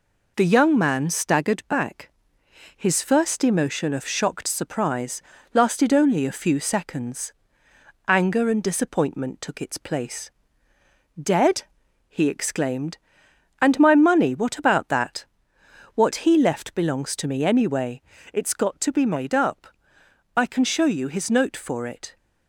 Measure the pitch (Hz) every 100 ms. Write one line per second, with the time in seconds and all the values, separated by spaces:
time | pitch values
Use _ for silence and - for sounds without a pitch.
0 | _ _ _ - 180 233 311 277 156 131
1 | 156 - - 147 156 175 _ 285 135 -
2 | - _ _ _ _ _ - _ 196 -
3 | - 277 330 - 254 190 143 - 160 135
4 | - - 214 - - - 160 - 185 123
5 | 123 - _ - _ 233 233 - 262 277
6 | 294 180 135 - 180 143 - 208 - 139
7 | 120 - - _ _ _ _ _ _ _
8 | - 190 185 226 233 220 196 175 - -
9 | 143 - 131 - - - - - - 147
10 | 120 - - _ _ _ _ _ _ _
11 | _ - 143 180 294 381 - _ _ _
12 | _ - 147 - - - 139 127 151 -
13 | _ _ _ _ _ _ 269 277 302 302
14 | 311 349 156 131 240 - 285 185 - 131
15 | 120 - - _ _ _ _ - - -
16 | 220 - 330 330 214 156 - - 170 135
17 | 139 - 143 135 160 247 208 135 123 123
18 | _ - - - - - 196 - - 285
19 | 262 147 131 269 220 - - _ _ _
20 | _ _ _ - 247 - 254 - 320 160
21 | 135 175 - 233 214 - - 123 120 -
22 | - _ _ _